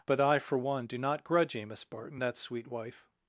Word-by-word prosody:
But 140 -1 +3
I, 140 +1 +7
for 140 - -1
one, 130 -1 -1
do 125 - -6
not 140 +4 -1
grudge 170 -4 +3
Amos 110 -1 -2
Barton 130 +4 -12
that 125 -1 -1
sweet 120 -1 -2
wife. 120 0 -9
125 Hz, 220 wpm, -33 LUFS, 120-140 Hz, -, I